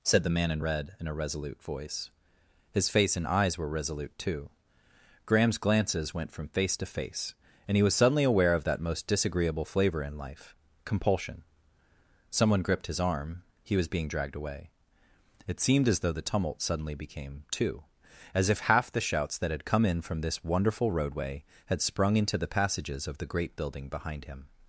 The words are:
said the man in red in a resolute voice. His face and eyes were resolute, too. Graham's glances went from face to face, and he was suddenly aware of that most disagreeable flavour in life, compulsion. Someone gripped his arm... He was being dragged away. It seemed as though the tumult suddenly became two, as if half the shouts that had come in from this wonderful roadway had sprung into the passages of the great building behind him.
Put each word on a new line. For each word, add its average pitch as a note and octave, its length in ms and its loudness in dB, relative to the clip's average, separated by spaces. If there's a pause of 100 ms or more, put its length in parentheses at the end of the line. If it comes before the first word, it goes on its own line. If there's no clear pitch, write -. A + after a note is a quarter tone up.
said F#2+ 200 2
the E2+ 60 0
man E2+ 220 2
in D#2 120 -2
red D#2 380 -4
in E2 80 -6
a D2+ 60 -4
resolute D2 480 -6
voice. D2 480 -10 (640)
His - 180 0
face G#2 260 2
and E2 120 -4
eyes F#2+ 300 2
were D#2 100 -4
resolute, D2 500 -6
too. D2 320 -6 (760)
Graham's A2 320 4
glances G2+ 560 2
went D#2+ 180 -6
from D#2 160 -8
face F#2+ 300 0
to F#2 80 -4
face, - 480 -8 (340)
and G2+ 80 2
he G2+ 80 8
was G2 120 4
suddenly C#3+ 280 6
aware F#2+ 300 6
of E2 100 0
that D#2 160 -2
most E2 280 -4
disagreeable E2 580 0
flavour F#2 360 2
in D2 160 -8
life, C#2 380 -12 (300)
compulsion. F#2+ 580 -2 (840)
Someone G#2+ 320 4
gripped F2+ 260 0
his D#2+ 120 -4
arm... E2+ 440 -2 (180)
He G2+ 160 0
was F2 120 0
being E2 180 -2
dragged C#2+ 260 -4
away. D2 380 -10 (760)
It - 140 -6
seemed C3+ 280 4
as F#2+ 120 4
though E2+ 140 0
the D#2 100 -6
tumult F2 360 -2
suddenly D#2 360 -4
became C#2 560 -10
two, - 320 -2 (500)
as F#2+ 160 2
if G#2 120 0
half A#2 300 4
the A#2 80 0
shouts D2+ 380 -2
that E2 140 -2
had D2+ 120 -4
come A2+ 220 4
in E2+ 160 2
from D#2+ 200 -4
this D#2+ 220 -4
wonderful G2+ 460 2
roadway C#2+ 540 -4 (240)
had F#2 120 0
sprung G2+ 360 2
into G#2+ 200 2
the D#2+ 120 -2
passages D2+ 580 -2
of C#2+ 140 -6
the D#2 80 -6
great E2+ 280 -4
building C#2+ 320 -6
behind D2+ 360 -6
him. C#2 260 -14 (180)